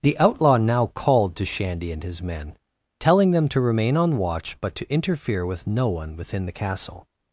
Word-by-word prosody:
The 145 +1 +3
outlaw 155 - +5
now 115 +1 +2
called 110 - +2
to 95 - -3
Shandy 90 -3 -4
and 80 -1 -8
his 90 +1 -7
men, 80 -3 -9 0.4
telling 185 +4 +5
them 165 -3 +3
to 135 -1 +1
remain 115 +1 +2
on 165 -3 +2
watch, 85 -5 -4
but - - -5
to - - -7
interfere 145 - -1
with 90 0 -7
no 120 +4 0
one 80 -4 -6
within 90 +3 -6
the 90 - -8
castle. 95 -2 -6
110 Hz, 195 wpm, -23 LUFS, 90-145 Hz, 0.4 s, outlaw